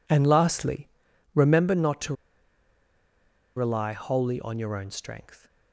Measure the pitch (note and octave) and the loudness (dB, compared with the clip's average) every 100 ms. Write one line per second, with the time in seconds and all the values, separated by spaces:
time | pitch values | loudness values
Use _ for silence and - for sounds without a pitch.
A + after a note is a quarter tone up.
0 | _ D3+ C#3+ D3+ E3+ - C3+ - - _ | _ 2 6 4 4 0 -6 -8 -14 _
1 | _ _ _ D3 C#3+ D#3+ F3+ F#3 D#3+ C#3+ | _ _ _ 2 4 4 2 0 0 -2
2 | - C#3 _ _ _ _ _ _ _ _ | -8 -12 _ _ _ _ _ _ _ _
3 | _ _ _ _ _ B2+ A#2+ A2+ G#2+ G#2+ | _ _ _ _ _ -4 -2 -2 -4 -8
4 | - C3 B2 B2 A2+ A2+ A2 G2+ G2 - | -4 -2 -2 -4 -6 -8 -6 -6 -8 -12
5 | - A2 - - _ _ _ | -14 -16 -18 -20 _ _ _